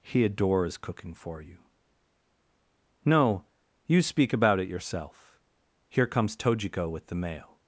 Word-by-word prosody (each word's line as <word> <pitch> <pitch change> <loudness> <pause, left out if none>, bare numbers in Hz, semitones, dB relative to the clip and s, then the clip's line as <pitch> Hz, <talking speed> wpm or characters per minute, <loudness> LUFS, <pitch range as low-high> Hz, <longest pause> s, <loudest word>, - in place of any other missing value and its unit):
He 125 -3 +1
adores 95 -4 0
cooking 85 - -12
for 80 -1 -12
you. 75 - -21 1.5
No, 145 - +4 0.4
you 175 +3 +5
speak 150 -6 +1
about 110 -5 +4
it 95 - -3
yourself. 90 -1 -10 0.5
Here 125 -2 +2
comes 110 -2 -1
Tojiko 100 -7 -1
with 80 -1 -10
the - - -9
mail." 85 -4 -8
100 Hz, 135 wpm, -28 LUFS, 90-120 Hz, 1.5 s, you